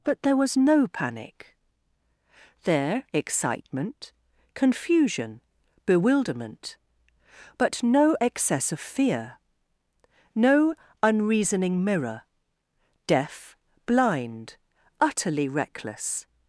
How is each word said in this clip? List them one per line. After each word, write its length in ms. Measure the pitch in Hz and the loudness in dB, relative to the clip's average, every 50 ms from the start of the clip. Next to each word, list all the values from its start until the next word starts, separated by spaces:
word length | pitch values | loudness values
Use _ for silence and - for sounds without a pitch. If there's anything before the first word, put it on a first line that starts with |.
| _ | _
But 200 | 302 285 _ - | -4 -4 _ 0
there 120 | 277 277 | 0 2
was 220 | 262 269 262 - | 2 2 2 2
no 300 | 269 262 285 311 302 262 | 4 4 6 6 4 4
panic; 680 | 190 - - 143 120 117 113 107 - _ _ - - _ _ _ _ _ _ _ _ _ _ _ _ _ _ _ _ _ - - _ _ _ _ | 0 -2 -6 -6 -6 -6 -10 -14 -16 _ _ -20 -20 _ _ _ _ _ _ _ _ _ _ _ _ _ _ _ _ _ -20 -20 _ _ _ _
there 400 | - 165 143 139 147 196 262 - _ - | 0 0 0 0 -2 -4 -6 -6 _ -4
excitement, 1000 | 151 - - - - - 131 117 - _ _ - 131 147 220 294 _ - - _ _ _ _ _ _ _ _ _ | -4 -4 -2 -6 -4 -2 -4 -4 -6 _ _ -6 -6 -6 -6 -8 _ -20 -20 _ _ _ _ _ _ _ _ _
confusion, 880 | - 269 262 247 - - - 339 330 302 247 - - 117 113 110 117 _ _ _ _ _ _ _ _ _ | 0 0 0 0 0 0 2 2 2 2 2 -2 -6 -8 -10 -12 -18 _ _ _ _ _ _ _ _ _
bewilderment, 920 | - 185 175 175 240 277 285 254 - 127 120 117 110 - _ - - - _ _ _ _ _ _ _ _ _ _ _ - - - - _ | 2 2 4 4 2 2 2 0 -2 -6 -6 -8 -12 -12 _ -18 -20 -20 _ _ _ _ _ _ _ _ _ _ _ -20 -20 -20 -20 _
but 260 | - 254 - - - - | -2 -2 -2 0 -2 0
no 320 | 233 240 285 302 311 320 - | 2 4 4 4 4 2 0
excess 500 | 240 247 _ - - - 156 139 - - | -2 -2 _ -4 -2 -2 -2 -2 -2 -4
of 80 | 165 - | -6 -8
fear, 580 | - - - - 277 254 160 117 113 120 - _ _ _ _ _ _ _ _ _ _ _ _ _ _ _ _ _ _ _ _ | -10 -8 -2 0 0 0 0 -2 -6 -10 -16 _ _ _ _ _ _ _ _ _ _ _ _ _ _ _ _ _ _ _ _
no 420 | 226 226 262 277 294 311 320 320 _ _ _ _ _ - | 2 4 6 6 6 4 2 0 _ _ _ _ _ 2
unreasoning 800 | 220 220 214 208 214 220 220 202 - 214 185 185 180 185 180 185 | 2 2 2 2 2 2 0 0 0 0 0 0 0 0 0 0
mirror, 400 | 208 202 170 131 113 110 117 _ _ _ _ _ _ _ _ _ _ _ _ _ _ _ _ _ | 0 -2 -2 -2 -4 -8 -10 _ _ _ _ _ _ _ _ _ _ _ _ _ _ _ _ _
deaf, 500 | - 160 131 143 - - - - - - _ _ _ _ _ _ | 0 0 2 0 -2 -10 -20 -20 -20 -20 _ _ _ _ _ _
blind, 720 | - 240 254 254 226 170 135 123 117 113 113 113 - - _ _ _ _ _ _ _ _ _ | 0 2 2 2 2 0 -2 -4 -8 -10 -14 -14 -16 -20 _ _ _ _ _ _ _ _ _
utterly 460 | 302 311 - - - 190 156 147 143 | 0 0 0 -4 -4 -2 -2 -2 -2
reckless. 760 | 135 135 151 - _ _ - - 110 107 - - - - - - _ _ _ _ | -2 -2 -4 -4 _ _ -12 -12 -12 -10 -10 -10 -8 -8 -10 -12 _ _ _ _